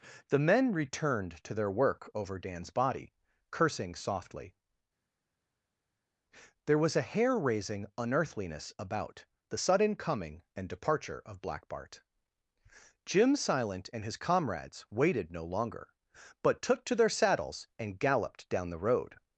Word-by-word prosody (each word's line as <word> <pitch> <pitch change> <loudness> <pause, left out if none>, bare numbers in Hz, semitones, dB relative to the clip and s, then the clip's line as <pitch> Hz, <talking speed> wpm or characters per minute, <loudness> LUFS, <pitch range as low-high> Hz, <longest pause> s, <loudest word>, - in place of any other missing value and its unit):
The 140 - +5
men 220 - +6
returned 125 - -2
to - - -8
their 105 -1 -1
work 95 - +1
over 95 -2 -5
Dan's 90 -2 -10
body, - - -1 0.4
cursing 85 - +1
softly. - - -7 2.1
There 150 0 +5
was 165 +1 +2
a 155 - +4
hair 240 - +2
raising 105 - -2
unearthliness 120 - -2
about - - -7 0.2
the - - -5
sudden 210 +3 +4
coming 85 - -5
and 95 -2 -8
departure 140 - -2
of 100 -4 -16
Black - - -8
Bart. - - -12 1.0
Jim 265 +4 +6
Silent 115 - -1
and 115 -3 -8
his 110 - -5
comrades 180 +2 -1
waited 80 - +2
no 85 -2 -8
longer, 100 +5 -5 0.5
but - - +3
took 250 +1 +2
to 245 - 0
their 230 -2 +6
saddles - - +2
and 100 -4 -7
galloped - - 0
down 90 -1 -2
the 85 - -8
road. - - 0
115 Hz, 135 wpm, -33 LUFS, -, 2.1 s, men